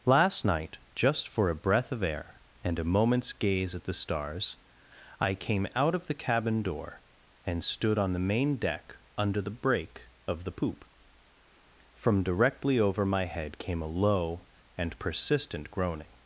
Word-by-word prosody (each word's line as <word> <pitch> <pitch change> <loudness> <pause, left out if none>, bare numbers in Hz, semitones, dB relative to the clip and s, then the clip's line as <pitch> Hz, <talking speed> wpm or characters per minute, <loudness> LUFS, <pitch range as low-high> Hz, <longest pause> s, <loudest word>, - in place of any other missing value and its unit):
Last 145 +10 +6
night, 80 -6 -1 0.2
just - - +3
for - - +2
a - - -3
breath 95 - +2
of 125 -4 -4
air 80 -6 -4 0.2
and 85 -2 -1
a - - -1
moment's 115 +8 +3
gaze 95 -3 0
at 90 - -8
the - - -4
stars, 75 +6 0 0.6
I 95 - +2
came 100 +1 -1
out 145 +6 +3
of 180 0 -3
the 150 - -2
cabin 115 -4 0
door 90 -7 -6 0.4
and 85 -1 -2
stood 110 -1 +2
on 95 -2 +1
the 90 +1 -1
main 135 +8 +2
deck 130 - -4 0.2
under 105 -1 0
the 105 +3 -7
break 130 -1 -1 0.2
of 85 0 -3
the 95 - -6
poop. - - -4 1.1
From 95 -1 +2
directly 130 +8 +3
over 100 -1 +3
my 95 -1 +1
head 80 -4 -7
came 85 -3 -4
a 80 0 -6
low 90 -2 +1 0.3
and 85 -3 -4
persistent 145 - +1
groaning. 90 -6 -4
95 Hz, 165 wpm, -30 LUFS, 85-115 Hz, 1.1 s, Last